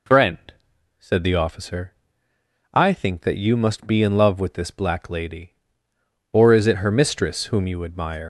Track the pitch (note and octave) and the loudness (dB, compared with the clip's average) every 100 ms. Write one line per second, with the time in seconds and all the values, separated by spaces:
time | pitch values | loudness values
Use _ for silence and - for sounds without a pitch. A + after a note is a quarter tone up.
0 | _ C3+ A2 E2+ - _ _ _ _ _ | _ 4 4 -2 -18 _ _ _ _ _
1 | _ F#2+ F2+ F2+ D#2+ - - F2 F#2+ _ | _ -2 0 0 -2 -6 -12 -10 -12 _
2 | _ _ _ _ _ _ _ - F#3 F#3 | _ _ _ _ _ _ _ 0 0 0
3 | F#2+ F2 - - G2+ A#2+ A2 G#2+ - G#2+ | -4 -2 -4 -2 0 2 0 -2 -2 0
4 | G#2+ G2+ G#2 F#2+ F#2+ - F2 - F#2+ F2 | 2 4 2 2 -6 -6 -10 -6 -6 -6
5 | - E2+ E2 E2 F2 _ _ _ _ _ | -8 -10 -10 -12 -18 _ _ _ _ _
6 | _ _ _ A2 A#2 A2 G#2 F#2+ G#2 A2 | _ _ _ 4 6 6 4 0 -2 0
7 | D3+ - E2 - - G#2+ F#2 F2+ E2+ E2+ | 0 -2 -6 -6 -4 -4 -4 -6 -10 -8
8 | D#2+ D#2+ | -8 -8